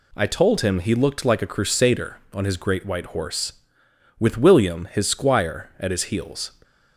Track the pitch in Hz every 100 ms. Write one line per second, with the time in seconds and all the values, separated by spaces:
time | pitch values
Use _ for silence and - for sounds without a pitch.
0 | _ - 104 - 190 220 104 92 95 117
1 | 139 - 127 110 98 - 101 - 123 113
2 | 85 - _ 101 98 92 - 95 98 90
3 | 82 85 80 - - - _ _ _ _
4 | _ _ 110 110 156 175 92 85 87 -
5 | 98 - 135 127 82 - - _ 95 90
6 | - 95 - 62 - _ _ _ _